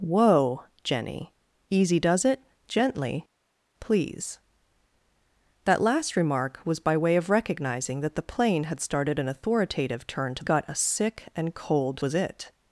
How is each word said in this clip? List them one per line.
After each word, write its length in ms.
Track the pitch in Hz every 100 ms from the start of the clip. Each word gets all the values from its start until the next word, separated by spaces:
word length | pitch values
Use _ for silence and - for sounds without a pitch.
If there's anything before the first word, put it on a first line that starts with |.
Whoa, 600 | 175 185 233 156 131 131 - _
Jenny! 480 | - 131 110 - - _ _ _ _
Easy 300 | 190 185 170
does 260 | 170 180
it. 160 | 262 262 _ _ _
Gently, 600 | - 262 - 131 143 - _ _ _ _ _
please!" 600 | - 208 143 - - - _ _ _ _ _ _ _ _ _ _ _ _
That 160 | - 180
last 340 | 220 294 311
remark 440 | - 160 135 131 -
was 140 | - 160
by 180 | - 156
way 180 | 170
of 140 | 175 170
recognizing 720 | 208 226 - 135 123 127 135
that 140 | 151
the 80 | -
plane 400 | - - 240 165
had 160 | 156 151
started 400 | - 143 143 147
an 80 | 131
authoritative 800 | 135 220 233 185 - 131 117 -
turn 260 | - 175
to 80 | 170
got 260 | - 151 -
a 60 |
sick 540 | 143 - - 220 - - -
and 180 | 165
cold 460 | - - 151 131 135
was 140 | 139
it. 380 | 160 180 - - _ _